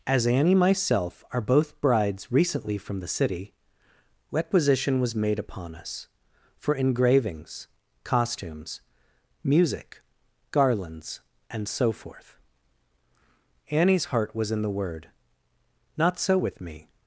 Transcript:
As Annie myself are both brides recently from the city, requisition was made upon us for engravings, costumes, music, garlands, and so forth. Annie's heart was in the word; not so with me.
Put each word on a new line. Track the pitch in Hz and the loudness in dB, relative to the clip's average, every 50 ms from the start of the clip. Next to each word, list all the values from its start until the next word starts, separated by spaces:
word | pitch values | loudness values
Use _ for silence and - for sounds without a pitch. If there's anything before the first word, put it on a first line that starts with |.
| _ | _
As | - 135 131 113 | 0 0 0 2
Annie | 120 120 131 151 175 190 | 2 2 4 4 4 4
myself | 190 180 185 196 - - - 120 101 90 90 - - - _ | 4 4 4 2 2 0 0 0 0 0 -4 -8 -12 -16 _
are | - 123 | -6 -4
both | 107 113 127 147 156 - - _ | 0 4 4 4 2 2 -6 _
brides | - 135 120 110 104 101 98 98 - - | 2 2 4 4 2 0 -2 -4 -6 0
recently | 120 135 175 170 - - - - 104 | 2 2 2 2 -2 -6 -4 -4 -6
from | 98 - - 101 95 | -6 -6 -6 -6 -6
the | 90 | -4
city, | 87 - - 139 113 92 85 98 - _ _ _ _ _ _ _ _ _ _ _ _ _ _ _ _ | -6 -2 -2 -2 -2 -2 -6 -8 -12 _ _ _ _ _ _ _ _ _ _ _ _ _ _ _ _
requisition | - 151 - _ - 180 147 143 135 127 - 143 135 131 | -4 -4 -2 _ 2 2 4 4 2 2 2 0 0 2
was | 127 117 107 | 0 0 0
made | 110 107 107 104 | 0 0 0 0
upon | 104 - - - 95 90 85 80 | -2 -4 -8 -10 -10 -10 -10 -12
us | 80 - - - - - _ _ _ _ _ _ _ _ _ _ | -14 -12 -12 -12 -12 -14 _ _ _ _ _ _ _ _ _ _
for | _ - - 147 | _ -2 -2 0
engravings, | 131 131 135 123 120 127 123 131 139 120 98 80 78 78 - - - - _ _ _ _ _ _ _ _ | 2 2 0 2 4 4 4 4 4 2 0 -8 -8 -12 -14 -14 -16 -16 _ _ _ _ _ _ _ _
costumes, | - 135 123 120 113 - - - 85 78 78 78 - - - _ _ _ _ _ _ _ _ _ _ _ _ - | -2 0 0 0 0 -4 -8 -8 -10 -10 -10 -12 -12 -14 -14 _ _ _ _ _ _ _ _ _ _ _ _ -2
music, | 131 139 170 180 139 104 - - _ - - _ _ _ _ _ _ _ _ _ _ | 2 4 4 4 2 0 -6 -10 _ -20 -20 _ _ _ _ _ _ _ _ _ _
garlands, | - 147 139 131 120 101 92 80 80 80 - - - - _ _ _ _ _ _ | 2 2 2 4 2 0 -4 -8 -10 -12 -12 -12 -14 -14 _ _ _ _ _ _
and | - 107 107 | -8 -6 -6
so | - - - 131 113 | -6 -2 0 0 0
forth. | 107 - - - - - - - - _ _ _ _ _ _ _ _ _ _ _ _ _ _ _ _ _ _ _ _ _ _ _ _ _ _ - | 0 -4 -12 -16 -18 -18 -20 -20 -20 _ _ _ _ _ _ _ _ _ _ _ _ _ _ _ _ _ _ _ _ _ _ _ _ _ _ -4
Annie's | 151 156 175 190 190 180 - | 0 2 2 2 2 0 0
heart | - - 120 107 - - | -2 0 -2 -2 -2 -2
was | 110 110 101 | -4 -2 -2
in | 110 107 | -2 -2
the | 107 104 | -2 -2
word; | 98 101 98 90 82 80 80 - _ _ _ _ _ _ _ _ _ _ _ _ _ _ _ _ _ | -2 -2 -4 -4 -6 -8 -12 -16 _ _ _ _ _ _ _ _ _ _ _ _ _ _ _ _ _
not | 151 160 175 180 | 0 0 0 0
so | - - - 190 | -2 0 0 2
with | 190 131 98 - - | 2 2 -2 -4 -6
me. | 92 85 78 78 - _ _ _ _ | -12 -12 -12 -12 -18 _ _ _ _